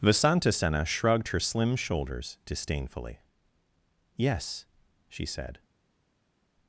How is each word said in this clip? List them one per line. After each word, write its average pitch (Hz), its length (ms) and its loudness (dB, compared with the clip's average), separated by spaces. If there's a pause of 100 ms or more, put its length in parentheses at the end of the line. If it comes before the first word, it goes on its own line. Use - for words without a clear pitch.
Vasantasena 104 840 4
shrugged 113 420 2
her 87 120 -2
slim 117 360 0
shoulders 67 680 -4
disdainfully. 65 760 -6 (960)
"Yes," 117 480 -2 (440)
she - 180 -8
said. - 320 -10 (1080)